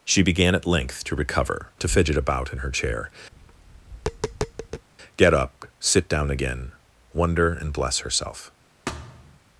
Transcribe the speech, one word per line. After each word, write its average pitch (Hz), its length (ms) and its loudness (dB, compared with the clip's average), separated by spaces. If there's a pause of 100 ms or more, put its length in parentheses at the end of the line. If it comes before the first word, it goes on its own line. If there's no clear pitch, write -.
She - 180 4
began 90 340 4
at 87 100 -2
length 78 400 -2
to - 100 -4
recover, - 640 -2
to 78 100 -2
fidget 78 280 2
about 67 360 -2
in 64 60 -8
her 67 120 -6
chair, 58 400 -6 (2000)
get 87 160 8
up, 67 320 -2 (140)
sit - 300 2
down 73 220 0
again, 64 400 -4 (420)
wonder, 85 380 2
and 76 220 -6
bless 69 260 -2
herself. - 520 -6 (1080)